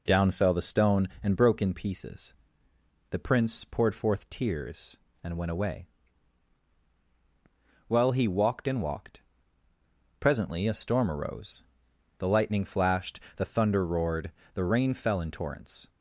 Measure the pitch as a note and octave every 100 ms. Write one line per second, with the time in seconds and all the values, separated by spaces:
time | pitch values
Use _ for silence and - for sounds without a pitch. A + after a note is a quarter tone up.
0 | - F#2+ F#2+ F#2 F#2+ E2+ - - G#2+ G2+
1 | F#2+ - G#2 F#2+ A#2+ A2 G2 F2+ G2+ F2+
2 | - - - _ _ _ _ _ _ _
3 | _ - - B2+ A2+ - - - A#2 -
4 | G#2+ G2 - - B2 D#2+ C2+ - - -
5 | _ _ F2 E2+ E2+ E2+ G2+ - F2 _
6 | _ _ _ _ _ _ _ _ _ _
7 | _ _ _ _ _ _ _ _ _ A#2
8 | B2+ B2+ A2+ F2+ G#2+ - - C3 D#2 C#2+
9 | - - _ _ _ _ _ _ _ _
10 | _ _ D3 B2+ F#2 E2+ G#2+ G#2 - A#2+
11 | G#2+ D2 - - - - _ _ _ _
12 | _ _ F#2 G#2+ A2 G#2 F#2 G2 F#2 F#2
13 | - - - - F#2+ - G#2+ G2+ F2 E2+
14 | E2 E2 D#2 _ _ - F2+ A#2 C3 B2+
15 | A2+ G2 E2 - D#2+ G#1+ - - - _